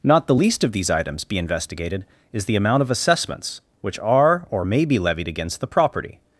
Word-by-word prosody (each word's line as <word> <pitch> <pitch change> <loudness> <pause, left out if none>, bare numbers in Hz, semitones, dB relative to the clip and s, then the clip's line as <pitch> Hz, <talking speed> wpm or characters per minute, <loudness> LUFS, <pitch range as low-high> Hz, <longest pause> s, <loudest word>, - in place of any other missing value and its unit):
Not 155 +3 +5
the 135 - +4
least 215 - +3
of - - +1
these 95 -5 -2
items 75 +2 -2
be 100 - -5
investigated 85 +2 -5 0.3
is 105 -4 -5
the 110 - 0
amount 110 +7 +3
of 130 - -2
assessments 170 +7 0 0.2
which - - -7
are 160 +6 +4
or 90 - -2
may 110 - +1
be 140 -6 +2
levied 85 -2 -2
against 85 0 -6
the - - -6
property. - - -1
105 Hz, 205 wpm, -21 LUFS, 85-140 Hz, 0.3 s, Not